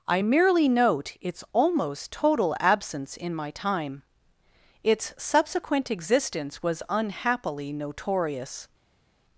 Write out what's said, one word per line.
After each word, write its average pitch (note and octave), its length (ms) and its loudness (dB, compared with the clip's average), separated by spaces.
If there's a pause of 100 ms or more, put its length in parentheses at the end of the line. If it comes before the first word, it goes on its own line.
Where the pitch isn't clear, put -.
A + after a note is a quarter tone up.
I F3+ 160 2
merely D#4+ 460 4
note A#3+ 520 2
its - 320 -6
almost A#3 640 0
total B3+ 480 2
absence F3 560 0
in F3 180 -6
my D3+ 160 -4
time; D3+ 540 -4 (800)
its A3 340 2
subsequent D4+ 720 0
existence E3+ 720 -2
was E3+ 260 -2
unhappily F#3+ 840 -4
notorious. D3 960 -4 (680)